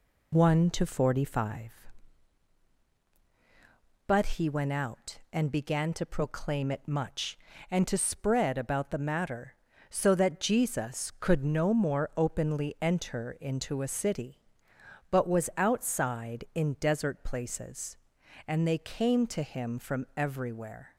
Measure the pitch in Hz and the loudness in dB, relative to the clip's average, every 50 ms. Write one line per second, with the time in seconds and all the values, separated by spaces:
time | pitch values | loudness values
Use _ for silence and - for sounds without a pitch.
0 | _ _ _ _ _ _ 156 160 165 165 160 165 170 175 - - 180 - - - | _ _ _ _ _ _ 4 6 8 8 8 6 6 4 4 2 0 0 2 4
1 | 131 131 127 131 139 - - 120 110 107 110 110 110 113 - - - - - - | 4 4 4 2 0 0 0 -2 -2 -2 -4 -8 -12 -14 -18 -18 -18 -18 -18 -18
2 | - - _ _ _ _ _ _ _ _ _ _ _ _ _ _ _ _ _ _ | -20 -20 _ _ _ _ _ _ _ _ _ _ _ _ _ _ _ _ _ _
3 | _ _ _ _ _ _ _ _ _ _ _ - - - _ _ _ _ _ _ | _ _ _ _ _ _ _ _ _ _ _ -20 -20 -20 _ _ _ _ _ _
4 | _ - 196 202 208 - - - 165 151 143 147 143 139 143 143 139 117 - - | _ 2 4 4 4 2 2 2 0 0 0 0 -2 0 -2 -2 -4 -4 -8 -12
5 | _ - - - - _ - 160 156 143 135 151 135 - 156 147 151 165 165 - | _ -18 -18 -18 -20 _ -2 -2 0 0 0 -2 -2 -2 -2 -2 0 -2 -2 -4
6 | - - - - 151 - - - - - 147 143 135 135 135 - - - 143 147 | -6 -4 -2 -4 -4 -4 -4 -8 -4 -4 -2 -2 0 -2 -4 -4 -4 -4 -4 -4
7 | 127 - - - - - - - - - - - - - 180 185 185 - 202 185 | -4 -6 -6 -8 -8 -8 -8 -12 -20 -20 -20 -20 -10 -2 0 0 2 2 0 -2
8 | - - - - - 208 226 247 202 139 127 131 123 - 139 139 139 - 165 143 | 0 -4 -4 -2 0 2 2 4 2 2 0 -2 -2 -2 -2 -2 -2 -2 -4 -4
9 | 143 151 151 165 185 165 123 117 127 131 _ _ _ _ _ - - _ - - | -2 -2 -2 -2 -4 -4 -6 -10 -10 -16 _ _ _ _ _ -20 -20 _ -8 2
10 | - 202 190 175 190 185 156 - - - 208 233 254 - - 127 110 117 123 - | 4 4 6 6 4 2 2 -2 0 2 4 4 2 2 0 -6 -6 -6 -8 -8
11 | - - - - - - 180 143 135 147 151 156 165 190 226 233 202 156 143 139 | -8 -8 -10 -4 4 4 4 4 4 0 2 2 2 2 2 2 2 2 2 0
12 | 151 - - - 165 156 - - 156 151 151 147 147 147 - _ 156 165 180 170 | -2 -2 0 0 0 0 2 0 0 0 0 -2 -4 -6 -4 _ 0 0 0 0
13 | - - - 120 117 123 - - - 139 135 131 - - 147 135 135 135 - - | -2 -6 -6 -6 -6 -8 -10 -8 -6 -6 -4 -4 -4 -4 -4 -4 -4 -4 -4 -2
14 | - 208 196 - 117 127 - _ _ _ _ _ _ _ _ - - - - - | -2 -2 -2 -2 -6 -10 -12 _ _ _ _ _ _ _ _ -20 -20 -20 -20 -20
15 | _ _ - 185 - 175 180 175 165 - - - 185 214 254 233 - - - - | _ _ 2 4 4 4 2 2 2 0 -2 0 2 2 2 0 -2 -4 -2 0
16 | 143 127 120 117 117 117 117 117 - - _ 165 156 147 135 - - 151 151 - | 0 0 0 -4 -6 -8 -8 -10 -12 -6 _ 0 0 0 0 0 2 0 2 2
17 | - 143 131 _ - - - 123 123 120 - - 127 113 127 - - - - - | 0 -4 -4 _ -4 -4 -4 -4 -4 -6 -8 -10 -10 -12 -12 -12 -12 -12 -14 -18
18 | _ _ _ _ _ - - - - - 156 160 165 165 165 156 _ - - - | _ _ _ _ _ -20 -20 -18 -6 -2 0 0 2 2 0 0 _ -10 -4 0
19 | 226 240 247 247 240 226 - 185 147 - - 135 123 117 120 120 - - 139 127 | 2 2 4 2 2 0 -2 -6 -6 -4 -6 -6 -6 -4 -6 -8 -4 -4 -4 -4
20 | 131 - - 147 147 143 135 135 127 120 113 110 113 110 113 117 123 - _ | -4 -6 -4 -4 -4 -4 -4 -6 -6 -6 -6 -8 -12 -12 -12 -16 -18 -20 _